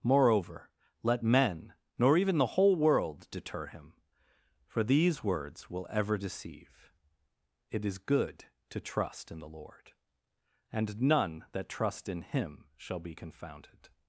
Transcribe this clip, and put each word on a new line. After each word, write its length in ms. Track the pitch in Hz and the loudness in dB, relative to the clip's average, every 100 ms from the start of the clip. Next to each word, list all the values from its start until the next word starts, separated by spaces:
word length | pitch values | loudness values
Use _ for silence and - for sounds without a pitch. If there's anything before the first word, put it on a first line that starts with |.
Moreover, 680 | 123 139 127 107 92 80 - _ _ _ | 4 4 6 4 0 -14 -18 _ _ _
let 220 | 113 120 | -2 0
men, 520 | 113 131 120 82 104 _ _ - | 4 4 4 -2 -12 _ _ 2
nor 200 | 123 160 | 4 4
even 200 | 190 170 | 2 2
the 100 | 127 | 2
whole 280 | - 196 180 | 4 4 6
world, 520 | 151 131 87 73 - | 4 4 0 -8 -10
deter 360 | 92 - 87 78 | -10 -8 -10 -10
him. 340 | 85 76 _ _ _ _ _ _ _ | -14 -18 _ _ _ _ _ _ _
For 180 | _ 117 | _ -2
these 400 | 107 143 180 151 | 2 4 4 2
words 460 | 104 85 71 76 - | -2 -2 -4 -12 -8
will 180 | 90 - | -8 -4
ever 280 | 107 101 104 | -2 0 -2
deceive: 760 | 95 - 85 73 - _ - _ _ _ _ _ _ _ _ | -2 -8 -14 -16 -20 _ -20 _ _ _ _ _ _ _ _
'It 140 | 110 | -4
is 140 | 104 95 | -4 -6
good 460 | - 139 85 - - _ _ | -2 0 0 -6 -20 _ _
to 120 | 104 | -10
trust 500 | - - 87 - - | -4 -4 -4 -6 -14
in 80 | 80 | -12
the 100 | 78 | -12
Lord; 440 | 78 76 - - _ _ _ _ _ _ _ _ | -14 -16 -18 -20 _ _ _ _ _ _ _ _
and 300 | 110 107 104 | -2 -2 0
none 460 | 135 151 92 80 - | 2 2 0 -6 -8
that 160 | 95 92 | -8 -8
trust 380 | - 110 - - | -2 -2 -2 -8
in 120 | 87 | -8
him 480 | - 143 80 71 - | -4 -4 -4 -10 -20
shall 240 | _ - 90 | _ -10 -8
be 160 | 85 | -8
confounded.' 760 | 80 80 - 80 76 - _ - _ | -12 -14 -12 -14 -14 -20 _ -20 _